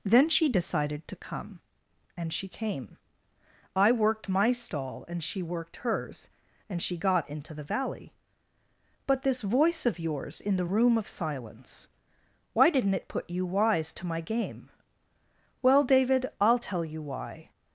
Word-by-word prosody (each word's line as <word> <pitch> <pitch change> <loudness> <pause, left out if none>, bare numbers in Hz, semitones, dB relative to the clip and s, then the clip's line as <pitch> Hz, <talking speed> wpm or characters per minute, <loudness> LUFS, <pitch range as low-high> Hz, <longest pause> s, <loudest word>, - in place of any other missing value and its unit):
Then 245 +9 +6
she 320 -1 +4
decided 150 - -1
to - - -7
come, - - -9 0.6
and 165 -2 -4
she 195 - -2
came. 200 - -6 0.8
I 200 +4 +6
worked 220 -2 +1
my 195 +5 +3
stall 150 - -5
and 170 -1 -5
she 165 +4 -3
worked 170 -1 -6
hers, 235 -2 -3 0.4
and 175 -3 -3
she 175 - -1
got 180 -3 +1
into 150 +2 -7
the 150 0 -8
valley. 265 - -4 0.9
"But 270 -1 +2
this 260 -3 0
voice 305 - +3
of 225 -8 +1
yours 160 -4 -4
in 205 -1 0
the 180 -1 0
Room 225 +6 +4
of 220 -1 -2
Silence 130 - -6 0.6
why - - +7
didn't 215 - +2
it - - -4
put - - -5
you 180 +1 -2
wise 185 -4 +1
to 180 - -7
my 165 -1 -2
game? 220 +8 -4 0.9
Well, 275 +3 +6
David, 260 0 +4
I'll 235 +4 +5
tell 180 -7 -3
you 155 0 -7
why. 140 -3 -8
195 Hz, 160 wpm, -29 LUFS, 165-240 Hz, 0.9 s, why